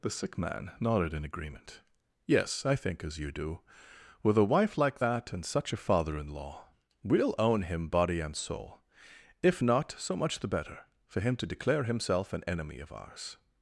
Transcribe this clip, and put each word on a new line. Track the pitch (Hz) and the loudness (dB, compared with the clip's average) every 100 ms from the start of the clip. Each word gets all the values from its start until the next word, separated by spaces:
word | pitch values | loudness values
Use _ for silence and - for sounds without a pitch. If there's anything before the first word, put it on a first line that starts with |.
The | - | -4
sick | - - - | -4 -6 -4
man | 85 - 92 - | -4 -4 -10 -4
nodded | 113 110 82 | 2 2 2
in | 78 | -2
agreement. | 76 87 76 - - - _ _ _ _ | -6 -8 -10 -12 -18 -20 _ _ _ _
"Yes, | - 143 - - | 2 2 4 -2
I | 135 | 0
think | 139 95 85 | 0 0 -4
as | 80 76 | -6 -6
you | 73 | -6
do. | 76 78 80 _ - - - - - | -4 -6 -6 _ -20 -20 -20 -20 0
With | 110 107 | 4 6
a | |
wife | 101 160 214 - | 6 4 2 2
like | 143 - | 0 2
that | 120 120 - | 0 0 -4
and | 92 | -10
such | 80 143 - | -4 -4 -2
a | 110 | -6
father | - 92 78 76 | 2 2 2 -4
in | 73 | -6
law, | 73 69 - - _ _ _ | -10 -10 -14 -20 _ _ _
we'll | 101 175 269 - | 2 2 4 4
own | 113 110 | 4 4
him | 85 85 80 | 0 -4 2
body | 87 87 85 | 2 4 2
and | 76 78 | -4 -8
soul. | - 52 - - _ _ - - - _ | -8 -8 -8 -16 _ _ -20 -20 -20 _
If | 185 175 | 2 4
not, | 120 123 156 - | 4 4 2 -10
so | - | -6
much | 180 160 - | -2 -2 -4
the | 104 | -2
better | 92 76 - - _ _ | -4 -4 -14 -20 _ _
for | - | -2
him | 113 123 | 0 -2
to | |
declare | 87 87 123 151 | -4 -2 0 0
himself | 117 117 - 92 98 | 0 -2 0 0 0
an | 85 | -6
enemy | - 87 76 65 | -4 -4 -6 -10
of | 73 | -12
ours." | 52 50 - - - _ _ | -14 -16 -14 -14 -16 _ _